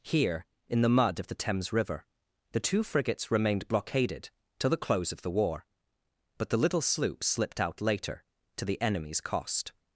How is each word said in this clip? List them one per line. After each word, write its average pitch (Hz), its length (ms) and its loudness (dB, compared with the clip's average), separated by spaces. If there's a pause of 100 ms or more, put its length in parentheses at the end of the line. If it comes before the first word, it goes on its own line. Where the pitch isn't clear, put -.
Here, 101 420 0 (220)
in 117 140 2
the 117 80 6
mud 120 300 4
of - 80 -8
the - 80 -8
Thames 95 360 -2
river, 101 340 -2 (480)
the 113 60 0
two 202 240 0
frigates - 480 -2
remained 107 360 2
blockaded 110 640 -2 (280)
till 131 120 0
the 160 80 2
close 92 340 0
of 87 100 -10
the 90 100 -4
war; 90 360 0 (720)
but 107 100 -2
the 117 80 2
little 160 240 2
sloop 120 420 -2
slipped - 360 -2
out 87 220 -2
later, 104 420 -2 (320)
to - 100 -6
the 98 160 -2
enemy's 82 400 -2
cost. - 520 -4 (220)